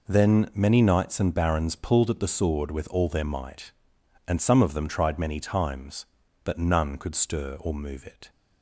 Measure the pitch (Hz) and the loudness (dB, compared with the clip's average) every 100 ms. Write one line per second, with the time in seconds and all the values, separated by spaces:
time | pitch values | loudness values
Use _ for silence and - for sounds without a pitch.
0 | - 101 104 107 107 104 104 120 110 90 | 2 4 6 4 2 0 4 6 6 4
1 | 92 - 92 85 82 80 82 - - 120 | 0 -2 0 2 0 0 -2 -6 2 2
2 | 113 110 98 - 90 76 73 78 78 92 | 2 -2 -4 -2 -2 0 -4 -6 -4 -2
3 | 87 82 76 71 64 - - _ _ _ | 0 -2 -2 -6 -8 -16 -20 _ _ _
4 | _ _ - 85 - 127 90 76 78 - | _ _ -4 -2 2 4 4 0 -6 0
5 | 80 78 80 76 - 98 78 67 69 - | -2 0 -4 -6 -4 -4 -4 -6 -14 -18
6 | - _ _ _ - - 85 85 73 69 | -20 _ _ _ -8 -4 0 0 0 -6
7 | - 73 - 80 69 69 85 76 71 67 | -10 -6 -4 -4 -6 -8 -8 -6 -8 -12
8 | - _ - _ _ _ | -16 _ -20 _ _ _